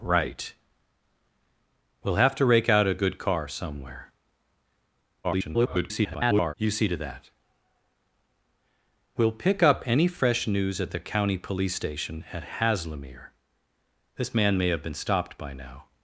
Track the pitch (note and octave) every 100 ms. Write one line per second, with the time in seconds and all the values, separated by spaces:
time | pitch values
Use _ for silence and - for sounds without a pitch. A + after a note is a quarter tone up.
0 | F2 F2 C2+ - - - _ _ _ _
1 | _ _ _ _ _ _ _ _ _ _
2 | G#2 F2+ C3 - C3 A#2 A2+ G#2+ G2 F2
3 | F#2+ - - E2+ C#2+ - E2 C#2+ C2 C2+
4 | - _ _ _ _ _ _ _ _ _
5 | _ _ F#2 F#2+ D#2+ F2 A#2+ - - -
6 | G#2 D2 A#2+ G#2 E2 D2 G#2+ G2+ G2+ E2
7 | D2 C#2 - _ _ _ _ _ _ _
8 | _ _ _ _ _ _ _ _ _ _
9 | _ - A2+ A2 F#3 G3 D#3+ B2+ - B2
10 | F3 - B2+ A#2 - G2+ G2 F#2+ F2 E2+
11 | - G#2+ G2+ F#2 - F#2 F#2+ - E2+ D2
12 | - D#2+ - E2+ D2+ - A2+ G2+ D#2+ D2+
13 | C2+ C2 - _ _ _ _ _ _ _
14 | _ - B2 A2+ G#2 F#2+ F2+ E2 D#2+ D#2
15 | - F#2+ - - C#2+ C2+ C2 C2+ - _